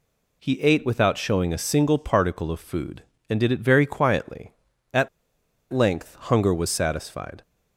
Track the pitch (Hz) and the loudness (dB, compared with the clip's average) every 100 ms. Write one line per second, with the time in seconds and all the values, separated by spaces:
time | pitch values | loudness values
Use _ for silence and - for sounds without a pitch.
0 | _ _ _ _ - 131 147 156 127 113 | _ _ _ _ -4 0 2 2 0 2
1 | 101 82 - 98 87 82 - 147 147 151 | 0 0 0 0 2 -2 0 0 2 0
2 | - 107 90 - 80 82 - 87 64 - | 2 2 2 -2 -6 -8 -6 -6 -6 -12
3 | _ _ _ 107 120 120 117 131 143 - | _ _ _ -2 0 0 4 4 4 0
4 | 139 95 - - - _ _ _ _ 127 | 0 0 -2 -16 -18 _ _ _ _ -2
5 | 135 _ _ _ _ _ _ 131 110 82 | -2 _ _ _ _ _ _ 0 2 0
6 | - - - 117 98 85 85 - 82 78 | -8 -18 0 2 2 0 -2 -2 -2 -2
7 | - - 50 - _ _ _ | -8 -12 -14 -16 _ _ _